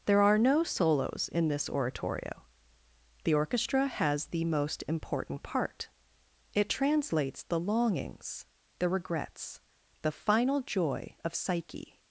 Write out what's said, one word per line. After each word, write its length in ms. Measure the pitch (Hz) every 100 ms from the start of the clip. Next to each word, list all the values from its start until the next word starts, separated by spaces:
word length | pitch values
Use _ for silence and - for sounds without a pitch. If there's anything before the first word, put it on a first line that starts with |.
There 160 | - 202
are 160 | 202 214
no 260 | 247 294
solos 640 | 330 - 165 147 - - -
in 160 | 170 160
this 220 | 147 -
oratorio. 760 | 143 127 - - - - - - _ _ _ _ _ _ _
The 100 | -
orchestra 540 | 151 151 240 - 262 269
has 400 | - 160 147 -
the 180 | 165
most 380 | 170 156 147 - -
important 560 | 165 - 135 - 139
part; 460 | - 262 202 _ - _ _ _ _ _ _
it 160 | - 208
translates 720 | - 277 302 - 160 135 -
the 160 | - 165
longings, 840 | 175 226 240 170 67 - - - - _ _ _
the 100 | 175
regrets, 720 | 185 175 165 - - - - _ _ _ _
the 100 | 156
final 500 | - - 214 254 285
joy 540 | 247 190 160 127 - -
of 120 | 170
Psyche.... 640 | - - 175 - - - _ _